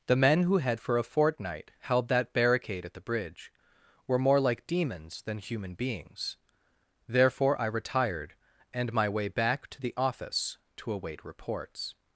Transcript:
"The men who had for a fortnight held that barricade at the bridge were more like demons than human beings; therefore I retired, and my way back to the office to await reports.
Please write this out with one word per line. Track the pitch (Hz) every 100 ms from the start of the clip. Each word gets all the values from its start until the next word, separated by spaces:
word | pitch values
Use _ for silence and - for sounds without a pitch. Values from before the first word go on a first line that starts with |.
| -
"The |
men | 131 131 160
who | 175 190
had | 131 113
for | - 120
a |
fortnight | 117 151 151 156 95 78 - _
held | - 127 120
that | 123 120
barricade | 123 120 123 - 92
at | 87
the | - -
bridge | 117 87 80 - _ _ _ _ _ -
were | 127
more | 131 139
like | 135 120
demons | - 175 156 85 80 -
than | - 107
human | - 113 95
beings; | 90 127 101 - - - - _ _ _ _ _ _ -
therefore | 123 131 - 135 143
I | 113
retired, | 110 - 131 120 82 73 - _ _ _
and | 123 120
my | 113 104
way | 104 101
back | 120 113 135 -
to | -
the | 127
office | - 131 - 85 - - - _ -
to | -
await | 104 87 76
reports. | - - - 98 - - - - _